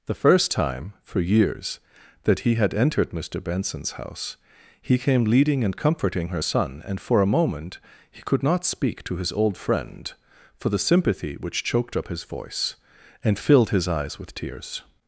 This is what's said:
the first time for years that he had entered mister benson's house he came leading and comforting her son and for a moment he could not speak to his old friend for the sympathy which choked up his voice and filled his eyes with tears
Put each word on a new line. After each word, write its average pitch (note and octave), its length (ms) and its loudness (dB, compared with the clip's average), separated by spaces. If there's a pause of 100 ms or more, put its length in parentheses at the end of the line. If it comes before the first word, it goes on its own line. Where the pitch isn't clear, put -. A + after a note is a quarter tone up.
the G#2+ 80 0
first F3+ 340 4
time D2 540 -2
for - 160 -2
years F#2 600 2 (440)
that G2+ 160 2
he A#2 160 2
had G#2 180 2
entered A2 400 2
mister E2+ 260 -6
benson's F2 520 -4
house - 460 -10 (440)
he B2+ 160 2
came B2+ 320 2
leading C3+ 340 4
and G2 140 -2
comforting F#2 520 0
her F2 120 -2
son D2+ 480 -2
and G2 140 -4
for A2+ 200 2
a G2 140 2
moment F#2 460 -2 (280)
he - 140 -20
could C3 220 0
not F3 200 0
speak - 400 -4
to F2+ 120 -6
his F2+ 160 -4
old G#2 240 0
friend C2 560 -4 (440)
for - 120 -4
the G2 100 2
sympathy G#2 560 0
which - 300 -6
choked A#2 320 -2
up E2 100 -2
his E2+ 160 -6
voice - 540 -8 (480)
and G#2 160 2
filled B2+ 300 6
his F2+ 180 0
eyes D2+ 320 -4
with - 140 -12
tears - 480 -10 (240)